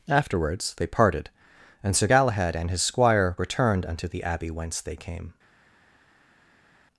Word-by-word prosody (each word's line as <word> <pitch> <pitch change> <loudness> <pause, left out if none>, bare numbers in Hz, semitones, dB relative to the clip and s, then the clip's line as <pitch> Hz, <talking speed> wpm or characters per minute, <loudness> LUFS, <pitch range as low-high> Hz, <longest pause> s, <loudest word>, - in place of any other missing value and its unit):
Afterwards 100 - 0
they - - -3
parted, - - +2 0.5
and 100 -1 -1
Sir 105 - +4
Galahad 105 -8 +3
and 85 +1 -4
his 90 -2 0
squire 105 -8 +3
returned 95 0 0
unto 80 +2 -7
the 90 +1 -9
Abbey 85 -1 -5
whence 80 +1 -6
they - - -10
came. 85 0 -13
90 Hz, 135 wpm, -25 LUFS, 85-105 Hz, 0.5 s, Sir